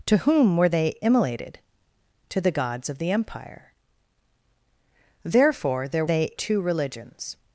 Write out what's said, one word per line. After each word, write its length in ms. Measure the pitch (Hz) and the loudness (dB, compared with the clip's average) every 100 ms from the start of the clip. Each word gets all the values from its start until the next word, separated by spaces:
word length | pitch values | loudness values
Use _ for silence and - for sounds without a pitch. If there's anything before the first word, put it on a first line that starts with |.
To 120 | - 208 | 2 2
whom 400 | - 320 226 170 | 4 4 4 4
were 120 | 175 | 2
they 260 | 165 160 - | 2 -2 -2
immolated? 580 | 226 247 143 120 - - _ _ _ _ _ _ _ | 2 2 2 -4 -10 -16 _ _ _ _ _ _ _
To 120 | 190 | -2
the 100 | 180 | 0
gods 380 | 147 123 120 - | -2 -4 -6 -8
of 80 | 139 | -6
the 140 | 170 | -2
Empire. 640 | 208 220 117 - - - _ _ _ _ _ _ _ _ _ _ _ _ _ _ _ | -2 -4 -10 -14 -18 -20 _ _ _ _ _ _ _ _ _ _ _ _ _ _ _
Therefore 640 | 170 220 294 269 147 131 135 | 0 4 4 2 -2 -2 -2
there 180 | 160 | -2
they 260 | 156 160 160 | 0 0 0
two 280 | - - 214 | -4 -2 -2
religions. 760 | 180 165 139 117 117 - - - _ | 0 -2 -4 -6 -16 -16 -16 -16 _